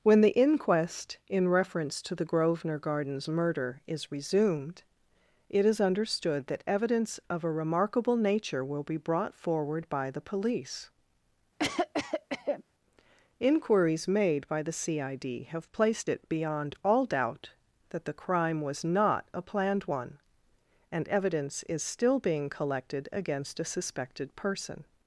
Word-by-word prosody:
"When 215 0 +10
the 210 -1 +9
inquest 245 - +3
in 190 -2 +2
reference 180 -5 +1
to 180 - -5
the 170 -1 -2
Grosvenor 165 -1 +1
Gardens 145 -2 -3
murder 155 -5 -1
is 155 -3 -6
resumed 165 +1 +1 0.7
it 200 - +3
is 220 +1 +5
understood 185 - +1
that - - -5
evidence 225 +1 +1
of 175 -1 -3
a 165 - 0
remarkable 195 +10 +2
nature 205 - +1
will 145 +1 -4
be 160 +2 -4
brought 165 +2 -1
forward 160 0 -2
by 135 -2 -2
the 145 +2 -8
police. 205 +7 -3 2.5
Inquiries 205 - +4
made 185 -8 +2
by 155 0 -1
the 165 +2 -4
C 160 -1 -2
I 135 -1 -5
D 125 -1 -7
have 165 -1 -9
placed 220 0 +2
it - - -3
beyond 155 -3 -2
all 230 +7 +5
doubt - - -2 0.4
that 170 -3 -7
the 150 - -5
crime 165 -3 0
was 145 -1 -4
not 195 +5 +3
a 180 - -6
planned 195 0 0
one, 145 +2 -5 0.7
and 160 -3 -3
evidence 170 -8 0
is 160 -3 -2
still 255 +3 +3
being 155 - 0
collected 140 -1 -4
against 150 -7 -4
a - - -1
suspected 140 -6 -5
person. 195 -5 -5
165 Hz, 140 wpm, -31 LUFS, 150-200 Hz, 2.5 s, When